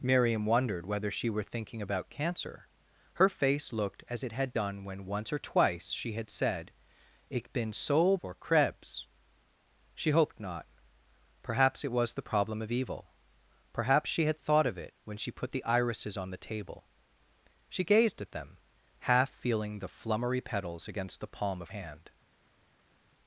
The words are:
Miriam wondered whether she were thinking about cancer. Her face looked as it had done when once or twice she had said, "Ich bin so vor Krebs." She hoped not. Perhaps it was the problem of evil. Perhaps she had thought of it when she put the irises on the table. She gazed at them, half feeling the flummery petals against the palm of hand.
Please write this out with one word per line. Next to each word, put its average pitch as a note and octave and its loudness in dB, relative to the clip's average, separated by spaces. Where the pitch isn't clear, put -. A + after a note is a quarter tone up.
Miriam A#2+ 4
wondered G#2+ 2
whether G#2 0
she - -2
were G#2+ -2
thinking A2+ -8
about G2 -2
cancer. - -6
Her F#3+ 6
face C#3+ 0
looked G#2 -2
as A#2+ -2
it A2 -2
had C3 -4
done G2+ -2
when G2 -8
once G2+ -4
or D3 -2
twice G#2 2
she - -6
had A2 -6
said, F#2 0
"Ich B2 -4
bin A2+ 0
so E3+ 4
vor F#2 -8
Krebs." - 0
She - 0
hoped D3+ 2
not. F2+ -8
Perhaps C3 2
it B2+ -2
was A#2+ 2
the - -6
problem G#2+ 0
of A2 -4
evil. A#2+ -4
Perhaps C3 2
she D#3+ 0
had D#3 0
thought D3+ 2
of F#2+ -4
it - -10
when G#2 -8
she - -6
put - -6
the - -4
irises A#2 0
on F#2+ -4
the F#2 -8
table. - -10
She - -4
gazed G#3+ 4
at - -8
them, D2 -10
half C3 2
feeling G#2+ -4
the F#2 -8
flummery A#2+ -2
petals F2 -4
against G2 -6
the G#2+ -6
palm G2 -4
of F2 -10
hand. E2+ -12